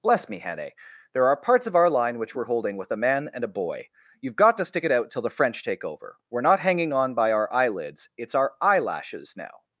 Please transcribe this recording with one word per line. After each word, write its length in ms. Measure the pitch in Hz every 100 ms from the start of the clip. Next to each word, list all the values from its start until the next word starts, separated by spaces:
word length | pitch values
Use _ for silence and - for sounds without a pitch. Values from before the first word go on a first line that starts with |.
Bless 260 | 220 143 -
me, 120 | 95
Hannay, 320 | 87 78 73 _ - - _
there 140 | 131 127
are 100 | 143
parts 300 | - 247 240
of 80 |
our 140 | 175 175
line 280 | 139 120 120
which 160 | 110
we're 120 | 127
holding 300 | 113 117 107
with 140 | 98 92
a 60 | 107
man 320 | 123 139 151
and 100 | 127
a 100 | 113
boy. 360 | 95 87 69 - _ _ _
You've 160 | 131
got 220 | 113 214 226
to 80 |
stick 180 | 185 175
it 80 | 165
out 200 | 123 -
till 100 | 131
the 80 | 110
French 340 | - 131 -
take 200 | - 95
over. 340 | 87 76 - - _
We're 100 | 120
not 180 | 143 190
hanging 320 | 175 175 160
on 220 | 135 131
by 180 | 123 113
our 200 | 107 107
eyelids, 560 | 120 123 95 73 76 - -
it's 180 | 117
our 180 | 139 139 _
eyelashes 760 | 185 196 110 78 - 80 73
now." 260 | 95 78 - _ _